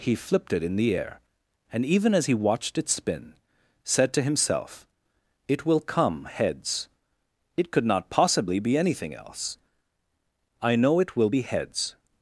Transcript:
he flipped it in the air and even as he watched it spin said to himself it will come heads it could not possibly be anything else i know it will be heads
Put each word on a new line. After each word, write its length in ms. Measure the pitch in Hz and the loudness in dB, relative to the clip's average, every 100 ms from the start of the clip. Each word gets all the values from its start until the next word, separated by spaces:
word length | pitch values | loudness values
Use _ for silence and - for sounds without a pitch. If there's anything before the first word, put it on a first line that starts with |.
he 140 | - | 0
flipped 360 | 110 - 190 - | -2 0 -2 0
it 120 | 90 | -2
in 140 | 85 95 | -2 0
the 180 | 113 | 0
air 260 | 90 107 - _ _ _ _ _ | 0 -4 -12 _ _ _ _ _
and 140 | 117 | -4
even 300 | 131 190 220 | 0 2 4
as 120 | 196 143 | 2 2
he 80 | |
watched 440 | 113 104 113 - - | 2 2 0 -2 -6
it 100 | - | -4
spin 460 | - - 78 58 - _ _ _ _ | -4 -4 -6 -10 -20 _ _ _ _
said 300 | - - 127 | -2 2 2
to 80 | 147 | 2
himself 680 | 135 151 - 73 - - _ _ _ _ _ _ - | 0 0 0 -2 -4 -18 _ _ _ _ _ _ -4
it 200 | 139 160 | -2 2
will 160 | 160 | 0
come 420 | - - 131 76 | 0 0 2 0
heads 640 | - - 104 69 - - - _ _ _ _ _ _ - | -10 -2 -2 -2 -8 -8 -10 _ _ _ _ _ _ -4
it 120 | 180 | 0
could 140 | 143 | 0
not 240 | 113 95 - | 2 0 0
possibly 520 | - 180 - 92 95 | 2 2 2 0 0
be 180 | 110 143 | 0 0
anything 360 | 180 135 82 | 0 -2 -8
else 440 | 62 50 - - - _ _ _ _ _ _ _ _ _ _ | -10 -16 -12 -12 -12 _ _ _ _ _ _ _ _ _ _
i 140 | 117 117 | 0 4
know 240 | 131 170 | 4 4
it 180 | 180 - | 2 2
will 120 | 107 | 2
be 140 | 131 | 2
heads 540 | 120 92 69 - - _ _ _ | -2 -4 -4 -8 -8 _ _ _